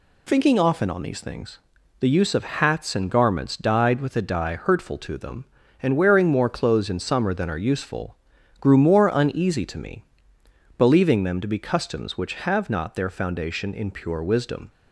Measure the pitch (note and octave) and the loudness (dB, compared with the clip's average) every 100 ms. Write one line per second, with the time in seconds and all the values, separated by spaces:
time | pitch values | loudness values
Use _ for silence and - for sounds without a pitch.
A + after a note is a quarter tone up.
0 | _ _ - C4+ C#4+ A#3 E3 - G2 E2+ | _ _ 0 2 4 4 2 2 -4 -4
1 | - - - - - - _ _ _ _ | -8 -10 -10 -12 -14 -18 _ _ _ _
2 | C3 D#3 G3+ A#2 - - D3+ D#3 - G#2 | 0 2 2 -2 -4 0 0 0 -4 -4
3 | F#2 A#2+ A#2+ F2 C2+ - A2+ A2 A#2+ B2+ | 0 4 4 2 -6 -4 0 2 2 0
4 | C3+ A#2+ F#2+ F2+ E2 E2 - F3+ - D2 | -2 -6 -4 -4 -4 -4 -2 -2 -2 -10
5 | - C#2+ C#2 A#2 - _ _ _ C3+ C3+ | -8 -10 -10 -12 -16 _ _ _ -2 2
6 | G3 G3 F3+ C3 A#2+ - A#2+ A2+ G2+ F2+ | 4 4 4 2 0 2 2 4 2 -6
7 | - C3 G#2 F2 E2+ D#2+ A2 C#3 - A1+ | -2 0 0 -2 -4 -2 -2 -2 -4 -12
8 | A#1 - _ _ _ _ C#3 C3+ D3 G3+ | -12 -16 _ _ _ _ 4 6 8 6
9 | G3+ C#3+ C#3+ - F3+ D3 E2+ D#2 G1+ - | 4 2 0 0 -2 -2 -6 -8 -12 -16
10 | _ _ _ _ _ _ _ - B2 E3 | _ _ _ _ _ _ _ 2 6 6
11 | F3 A2 F#2 F2+ G#2 G#2+ - E3+ - - | 4 2 0 -4 -4 -6 -4 -4 -4 -10
12 | A1 - - - - G3+ G3 G2 D#2+ - | -10 -8 -8 -6 -2 -2 -2 -4 -4 -6
13 | F#2 - F#2 F2 D#2+ - G2+ G2 G#2 - | -6 -4 -6 -4 -6 -6 -8 -6 -8 -8
14 | - E2 E2 A#2+ A#2+ E2 F2 _ _ | -8 -6 -2 -2 -2 -12 -14 _ _